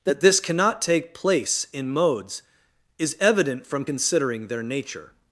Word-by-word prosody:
That 190 - -1
this 190 0 +8
cannot 190 +4 0
take 165 -1 0
place 190 0 0
in 135 -2 -7
modes, 135 - -1 0.6
is 160 -1 -2
evident 185 - +2
from 140 -1 -5
considering 135 -5 -1
their 115 +1 -6
nature. 130 +4 -8
155 Hz, 145 wpm, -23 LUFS, 130-185 Hz, 0.6 s, this